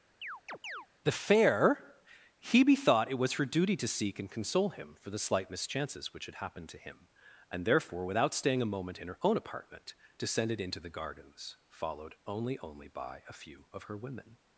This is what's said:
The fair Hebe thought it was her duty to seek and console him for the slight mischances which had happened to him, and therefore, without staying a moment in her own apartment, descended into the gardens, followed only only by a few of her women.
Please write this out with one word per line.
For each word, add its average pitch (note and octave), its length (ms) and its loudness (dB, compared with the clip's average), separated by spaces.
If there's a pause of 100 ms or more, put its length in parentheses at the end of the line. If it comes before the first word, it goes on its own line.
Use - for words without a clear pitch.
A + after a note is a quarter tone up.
(1040)
The D3+ 80 4
fair F#3+ 840 4 (480)
Hebe C4 340 8
thought A#2 320 6
it C3 100 -2
was C3 140 2
her D3 120 0
duty F3+ 300 2
to B2+ 120 -2
seek G#2 320 -2
and G2 100 -6
console F3+ 400 0
him D2+ 260 -12
for - 140 -14
the G2+ 100 -6
slight F#2+ 300 0
mischances - 640 -6
which - 140 -12
had - 80 -14
happened E2+ 340 -10
to - 80 -16
him, - 320 -16 (400)
and F2+ 160 -6
therefore, G#2+ 400 2
without A2 300 2
staying C3 260 2
a A2 100 0
moment F#2 280 -6
in E2+ 80 -10
her F#2 160 -10
own G#3+ 140 4
apartment, - 580 -12 (240)
descended A2+ 420 -2
into F#2 180 -6
the E2 120 -12
gardens, C#2+ 680 -10 (120)
followed D#2 460 -8 (120)
only A#2 320 -4
only C#2+ 280 -14
by C2 400 -10
a - 60 -16
few C#2+ 400 -18
of G2 140 -12
her G#2 120 -8
women. A#2 420 -12 (180)